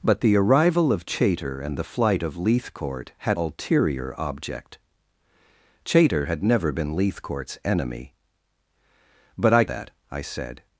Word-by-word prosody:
But 105 -2 +3
the 110 -3 +5
arrival 155 - +5
of 85 -4 -1
Chater 70 -5 -1
and 75 0 -6
the - - -3
flight - - 0
of - - -4
Leithcourt 85 - -2
had - - -1
ulterior 70 -5 -1
object. 70 +1 -7 1.1
Chater 150 - +4
had 85 0 -4
never 105 -8 +2
been 75 0 -4
Leithcourt's 95 -7 -4
enemy." - - -3 1.2
"But 115 -1 +3
I 115 -1 +7
that," - - -8 0.2
I 70 +1 -6
said. 60 -3 -8
85 Hz, 135 wpm, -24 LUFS, 70-110 Hz, 1.2 s, I